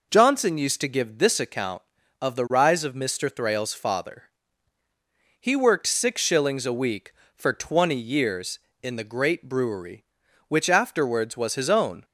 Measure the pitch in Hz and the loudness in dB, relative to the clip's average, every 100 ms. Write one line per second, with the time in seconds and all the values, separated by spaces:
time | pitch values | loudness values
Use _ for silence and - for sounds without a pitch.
0 | _ 208 247 277 208 156 139 - 143 127 | _ 6 6 4 -2 -2 -2 -2 -2 -2
1 | 113 110 202 - 123 - 95 92 _ _ | -4 0 0 2 -4 -6 -6 -8 _ _
2 | _ _ 135 120 123 127 147 170 151 127 | _ _ -6 -4 0 4 4 4 -2 -4
3 | 131 - 139 - 113 107 107 - 113 92 | -6 -4 -6 -2 -2 -2 -2 -4 -4 -4
4 | - - _ _ _ _ _ _ _ _ | -6 -18 _ _ _ _ _ _ _ _
5 | _ _ _ _ 240 269 247 185 - - | _ _ _ _ -2 2 4 4 0 -2
6 | 240 - - 165 143 135 123 120 131 101 | -2 -2 0 2 2 -2 -4 -2 -2 -2
7 | - _ _ _ 139 117 - 156 175 131 | -8 _ _ _ -4 -4 0 2 2 -2
8 | 113 147 117 90 92 - _ _ 127 117 | -2 0 0 -2 -8 -12 _ _ -10 -8
9 | 107 117 143 170 131 131 123 101 87 - | -8 -2 0 -2 -4 -2 -2 -4 -10 -16
10 | _ _ _ _ _ 156 180 180 233 - | _ _ _ _ _ 0 4 2 2 -2
11 | 131 117 113 120 113 - 131 214 139 87 | 0 0 -2 -4 -4 -2 0 0 0 -6
12 | _ | _